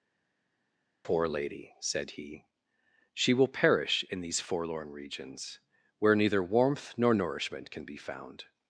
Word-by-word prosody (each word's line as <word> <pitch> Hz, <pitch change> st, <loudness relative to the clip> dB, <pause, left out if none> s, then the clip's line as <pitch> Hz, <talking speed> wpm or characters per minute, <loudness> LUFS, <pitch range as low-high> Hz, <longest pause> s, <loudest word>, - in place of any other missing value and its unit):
"Poor 85 Hz, 0 st, +1 dB
lady!" 70 Hz, -2 st, -7 dB
said -, -, -3 dB
he, 75 Hz, +1 st, -14 dB, 0.7 s
"she 125 Hz, -, +3 dB
will 130 Hz, +2 st, +5 dB
perish 130 Hz, -, +3 dB
in 95 Hz, -2 st, -6 dB
these 85 Hz, 0 st, -2 dB
forlorn 80 Hz, -3 st, -6 dB
regions, 70 Hz, -2 st, -11 dB, 0.4 s
where 105 Hz, 0 st, +6 dB
neither 105 Hz, -2 st, +3 dB
warmth 125 Hz, +9 st, +1 dB
nor 120 Hz, 0 st, +4 dB
nourishment 95 Hz, -5 st, -4 dB
can -, -, -11 dB
be 75 Hz, -, -14 dB
found." -, -, -13 dB
85 Hz, 130 wpm, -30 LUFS, 75-110 Hz, 0.7 s, where